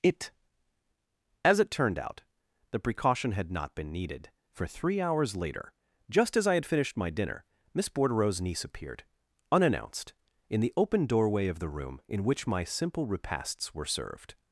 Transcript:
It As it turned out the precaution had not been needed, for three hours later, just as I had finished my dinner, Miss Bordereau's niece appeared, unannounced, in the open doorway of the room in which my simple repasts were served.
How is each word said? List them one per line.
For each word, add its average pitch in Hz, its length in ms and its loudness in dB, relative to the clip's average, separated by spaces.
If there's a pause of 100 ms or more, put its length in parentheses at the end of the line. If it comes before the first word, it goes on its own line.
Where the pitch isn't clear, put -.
It - 280 2 (1120)
As 196 140 6
it 214 100 4
turned 107 300 0
out - 220 -10 (500)
the 117 80 -2
precaution 123 540 0
had 92 180 -4
not 76 240 -6
been 76 160 -6
needed, 87 400 -8 (200)
for 90 140 -4
three 190 360 -2
hours 156 340 0
later, 80 380 -6 (360)
just 226 280 4
as 208 100 4
I 185 60 4
had 165 120 2
finished 147 300 0
my 90 140 0
dinner, 80 340 -2 (300)
Miss 185 160 -2
Bordereau's 110 500 2
niece 90 240 -2
appeared, - 400 -12 (480)
unannounced, 120 640 0 (360)
in 107 100 2
the 117 160 2
open 170 300 4
doorway 107 420 4
of 82 100 -2
the 85 100 -4
room 69 400 -6
in 101 160 -2
which 131 220 0
my 92 180 0
simple 165 420 -4
repasts - 680 -6
were 76 120 -6
served. - 500 -8 (160)